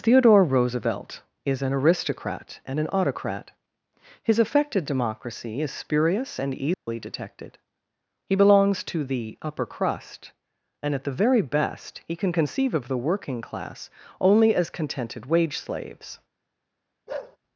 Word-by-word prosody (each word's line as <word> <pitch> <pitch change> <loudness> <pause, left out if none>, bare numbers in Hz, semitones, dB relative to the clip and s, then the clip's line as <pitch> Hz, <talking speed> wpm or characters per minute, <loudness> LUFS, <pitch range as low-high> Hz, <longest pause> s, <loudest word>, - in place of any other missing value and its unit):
Theodore 230 -4 +8
Roosevelt 125 -5 -1 0.2
is 135 -1 -1
an 135 0 -1
aristocrat 155 +6 0
and 135 +3 -4
an 155 - 0
autocrat. 190 0 -2 0.7
His 225 -1 +2
affected 230 - +2
democracy 120 -2 -4
is 150 -2 -3
spurious 165 - 0
and 135 0 -2
easily 135 -6 -3
detected. - - -11 0.7
He 195 - +2
belongs 200 -1 +6
to 155 -4 -2
the 120 -4 -5
"upper 150 -5 -4
crust" - - -5 0.5
and 145 0 -1
at 135 0 -5
the 135 -2 -4
very 240 +3 +4
best 150 - -3
he 165 - -5
can 180 0 -1
conceive 180 - 0
of 135 -4 -2
the 130 - -1
working 140 - -2
class - - -9 0.3
only 220 +4 +6
as 175 -2 +1
contented 125 -6 -6
wage 165 -1 +2
slaves. - - -8
155 Hz, 135 wpm, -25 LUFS, 130-195 Hz, 0.7 s, Theodore